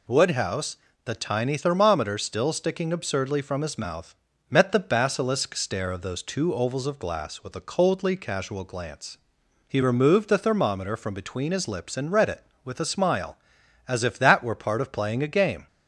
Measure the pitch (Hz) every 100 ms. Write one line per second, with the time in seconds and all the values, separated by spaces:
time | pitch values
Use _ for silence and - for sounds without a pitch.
0 | - 131 185 127 92 120 - - _ _
1 | - 113 - 107 120 147 175 180 214 180
2 | 101 104 - 104 135 151 165 160 165 170
3 | - 143 131 147 139 139 151 - 90 82
4 | - _ _ _ _ 143 190 214 185 117
5 | 135 - 127 135 - - - 98 92 92
6 | 92 90 - - 170 120 123 131 131 139
7 | 87 80 76 - 95 92 - - 180 190
8 | 190 190 - 98 95 98 92 92 82 71
9 | - - _ _ _ _ _ 135 131 120
10 | 135 202 214 196 226 214 123 95 95 113
11 | 110 98 - 123 147 190 180 92 - -
12 | 147 208 180 - _ _ 131 123 160 -
13 | 185 120 82 - _ _ _ _ - 123
14 | 117 - 131 190 120 107 - 110 135 -
15 | 104 120 151 202 180 82 - _